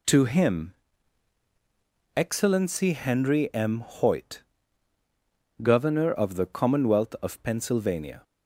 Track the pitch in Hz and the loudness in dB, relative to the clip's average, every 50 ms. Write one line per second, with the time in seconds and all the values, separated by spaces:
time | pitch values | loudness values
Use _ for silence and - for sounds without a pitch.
0 | _ - - 139 135 113 127 185 180 127 90 82 80 90 _ _ _ _ _ _ | _ 4 4 4 4 4 2 2 2 2 0 -2 -6 -10 _ _ _ _ _ _
1 | _ _ _ _ _ _ _ _ _ _ _ _ _ _ _ _ _ _ _ _ | _ _ _ _ _ _ _ _ _ _ _ _ _ _ _ _ _ _ _ _
2 | _ _ _ 139 170 _ - - - 202 190 190 190 175 - - 190 185 160 - | _ _ _ -2 -2 _ -2 0 2 2 2 2 0 -2 -2 0 0 0 0 0
3 | - 135 120 127 131 131 147 151 147 - - 113 110 107 110 117 113 - - - | -2 -2 0 0 2 2 2 0 0 -2 -2 -2 -2 -2 -2 -4 -8 -14 -4 0
4 | - 117 85 67 _ _ - - _ _ _ _ _ _ _ _ _ _ _ _ | 2 2 2 0 _ _ -20 -20 _ _ _ _ _ _ _ _ _ _ _ _
5 | _ _ _ _ _ _ _ _ _ _ _ - 113 117 117 123 139 156 151 156 | _ _ _ _ _ _ _ _ _ _ _ -2 2 2 4 4 2 0 -2 0
6 | 160 165 - - 107 95 95 90 92 - - - 131 123 139 143 135 113 104 104 | -2 -2 0 -2 -2 -2 -2 -4 -4 -4 -2 -2 0 0 2 2 2 2 2 2
7 | 110 - - - - 90 - _ - 120 110 113 - - 127 117 101 104 87 80 | 0 -2 -8 -10 -10 -10 -10 _ -6 -6 -6 -6 -4 -2 -4 -2 0 -2 -4 -4
8 | 76 69 64 64 _ _ _ _ _ | -8 -10 -14 -18 _ _ _ _ _